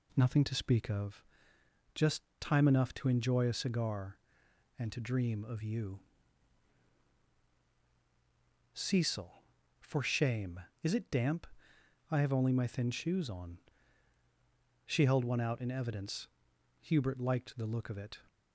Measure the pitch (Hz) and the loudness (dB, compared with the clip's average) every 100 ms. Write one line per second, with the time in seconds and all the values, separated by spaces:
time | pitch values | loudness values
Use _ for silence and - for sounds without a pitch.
0 | _ - 127 147 139 127 - 117 - 104 | _ 2 4 4 2 -2 2 2 2 -2
1 | 101 - _ _ _ _ _ _ _ - | -4 -8 _ _ _ _ _ _ _ 0
2 | 156 - _ _ - 143 143 131 123 - | 0 0 _ _ 2 6 6 6 2 0
3 | 131 123 117 123 123 113 127 117 113 104 | 0 2 2 2 2 0 -4 -2 -2 -4
4 | 95 - _ _ _ _ _ - 113 123 | -8 -14 _ _ _ _ _ -8 -8 -6
5 | 113 127 120 107 110 110 107 113 101 98 | -2 0 0 -2 -6 -6 -4 -4 -6 -8
6 | _ _ _ _ _ _ _ _ _ _ | _ _ _ _ _ _ _ _ _ _
7 | _ _ _ _ _ _ _ _ _ _ | _ _ _ _ _ _ _ _ _ _
8 | _ _ _ _ _ _ _ - - 190 | _ _ _ _ _ _ _ -10 0 2
9 | 160 - 87 - _ _ _ _ - 147 | 2 -4 -10 -18 _ _ _ _ -6 -4
10 | 123 - 139 113 95 87 90 _ 160 226 | -2 0 0 0 -4 -10 -14 _ -2 -2
11 | - 123 123 165 - - - - _ _ | 0 0 0 -2 -6 -20 -20 -20 _ _
12 | _ 151 143 135 131 127 123 - 120 - | _ 0 2 2 4 2 0 -2 -2 -2
13 | 165 185 131 90 87 87 _ _ _ _ | -2 -2 -2 -8 -10 -14 _ _ _ _
14 | _ _ _ _ _ _ _ _ - - | _ _ _ _ _ _ _ _ -4 2
15 | 135 131 120 120 117 117 123 131 120 104 | 4 4 2 0 -2 -2 -4 -4 -4 -6
16 | 101 - - _ _ _ _ _ - 156 | -8 -10 -14 _ _ _ _ _ 0 2
17 | 131 127 123 127 - - 110 113 - 101 | 2 -2 0 0 -2 -6 -4 -4 -4 -10
18 | 101 - - _ _ | -10 -14 -20 _ _